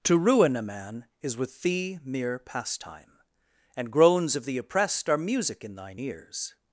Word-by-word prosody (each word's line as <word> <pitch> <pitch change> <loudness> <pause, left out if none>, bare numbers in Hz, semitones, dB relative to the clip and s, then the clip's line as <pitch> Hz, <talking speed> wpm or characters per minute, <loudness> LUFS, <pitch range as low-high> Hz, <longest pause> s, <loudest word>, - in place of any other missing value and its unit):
To 175 - +7
ruin 170 - +6
a 115 - -4
man 105 +3 -10 0.2
is 135 -6 -4
with 130 0 -6
thee 185 +1 -1
mere 125 -2 -4
pastime; 125 - -8 0.6
and 120 -2 -6
groans 165 +1 +6
of 145 - -5
the 135 -2 -4
oppressed 195 +11 0
are 150 -2 +4
music 210 - -2
in 105 -3 -12
thine 95 +2 -13
ears." 130 -11 -7
135 Hz, 170 wpm, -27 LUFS, 120-175 Hz, 0.6 s, To